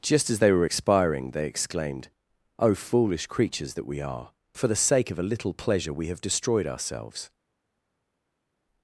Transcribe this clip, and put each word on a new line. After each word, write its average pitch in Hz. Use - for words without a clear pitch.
Just -
as 110
they 104
were 87
expiring, 80
they 76
exclaimed, 76
"O 110
foolish 107
creatures -
that -
we 71
are! 64
For -
the 107
sake 131
of 85
a 90
little 107
pleasure 85
we 80
have 87
destroyed 104
ourselves." 62